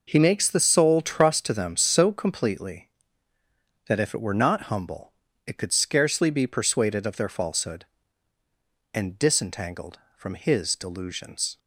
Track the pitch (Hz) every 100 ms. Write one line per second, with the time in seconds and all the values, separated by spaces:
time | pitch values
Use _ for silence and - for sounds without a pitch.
0 | - 156 160 202 - 170 - - 160 160
1 | - - 156 - - 110 90 87 - -
2 | 185 208 202 - 117 92 95 82 _ _
3 | _ _ _ _ _ _ _ _ - 107
4 | 104 107 107 101 131 208 - 110 87 78
5 | - _ _ _ - - 92 - - 143
6 | 151 - 165 147 127 - - - 107 104
7 | 104 - 104 - 85 - - 82 - _
8 | _ _ _ _ _ _ _ _ _ 113
9 | 95 95 151 - 95 - 90 87 82 -
10 | _ _ 95 95 - 123 82 - 92 90
11 | 90 - - 82 - -